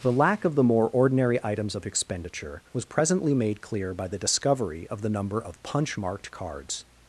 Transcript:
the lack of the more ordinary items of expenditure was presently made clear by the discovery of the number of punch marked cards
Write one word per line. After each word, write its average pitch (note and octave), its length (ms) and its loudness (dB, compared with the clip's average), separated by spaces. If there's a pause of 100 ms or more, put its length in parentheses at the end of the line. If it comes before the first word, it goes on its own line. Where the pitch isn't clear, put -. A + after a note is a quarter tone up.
the B2+ 100 4
lack D#3+ 340 4
of D#3+ 100 2
the C#3+ 80 6
more A2+ 260 6
ordinary B2+ 540 4
items G#2 320 -2
of G2+ 100 -6
expenditure F2 760 -6 (100)
was B2 120 -4
presently D#3+ 500 2
made G#2+ 260 0
clear F#2+ 320 -4
by F#2 140 -6
the F#2+ 100 -6
discovery G2+ 720 0
of G#2 140 -8
the A2 80 -2
number G2+ 300 -2
of F2+ 220 -12
punch - 380 -4
marked G2 340 -6
cards C#2+ 540 -10 (220)